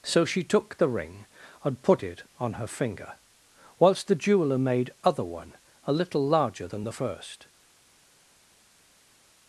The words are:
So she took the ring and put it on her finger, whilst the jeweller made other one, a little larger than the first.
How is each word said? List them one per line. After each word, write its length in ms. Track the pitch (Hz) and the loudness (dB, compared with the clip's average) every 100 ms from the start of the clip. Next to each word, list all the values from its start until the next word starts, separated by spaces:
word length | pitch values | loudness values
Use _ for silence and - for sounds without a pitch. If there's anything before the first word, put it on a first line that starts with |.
So 220 | - 175 | 2 2
she 180 | 170 190 | 2 -2
took 340 | 165 208 - - | 2 0 0 0
the 120 | 156 | 0
ring 360 | 110 80 98 107 - - - | 0 -6 -14 -20 -20 -20 -6
and 180 | 147 127 | -6 0
put 220 | - 175 | 4 4
it 200 | 95 87 - _ | 2 -12 -18 _
on 140 | 120 | -6
her 140 | 101 113 | -4 -8
finger, 520 | - 123 90 - - _ _ _ _ - _ | -4 -4 -4 -14 -18 _ _ _ _ -20 _
whilst 280 | 175 190 - | 4 4 -2
the 80 | |
jeweller 420 | 165 - 202 147 131 | 0 4 2 4 2
made 340 | 131 123 127 - | 2 0 0 0
other 200 | 185 160 | 0 0
one, 320 | 90 85 85 - _ _ | -8 -10 -14 -20 _ _
a 100 | - | -4
little 340 | 151 180 156 139 | -2 0 -2 2
larger 400 | 160 123 - | 2 0 -4
than 200 | - 104 | -10 -8
the 100 | 110 | -8
first. 540 | - 123 85 - - - _ _ _ _ _ _ _ _ _ _ _ _ _ _ _ _ _ _ _ | -6 -8 -8 -14 -20 -20 _ _ _ _ _ _ _ _ _ _ _ _ _ _ _ _ _ _ _